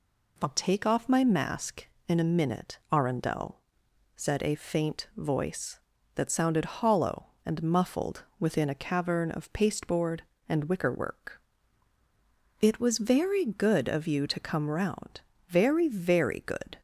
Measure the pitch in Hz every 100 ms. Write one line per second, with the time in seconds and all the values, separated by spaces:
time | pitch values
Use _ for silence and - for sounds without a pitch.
0 | _ _ _ _ 143 - - 196 220 226
1 | - 254 254 175 - - - - - _
2 | - 170 165 170 139 110 - - _ 156
3 | 127 123 - - 50 - _ _ _ _
4 | _ - - 143 - 151 - 160 156 -
5 | - - 151 131 - - - - _ _
6 | _ - 143 - 165 160 160 - 226 196
7 | 113 - - _ - 156 160 180 180 -
8 | - - - _ 160 160 147 143 - 180
9 | 175 170 165 - - - 214 - - 175
10 | 170 165 - _ - 156 151 185 131 -
11 | - - - - _ _ _ _ _ _
12 | _ _ _ _ _ _ 214 - 240 226
13 | 214 262 370 403 285 196 208 185 - 151
14 | 165 143 143 - - 160 147 151 190 -
15 | - - _ _ _ 175 233 311 330 202
16 | 175 175 131 - - - - -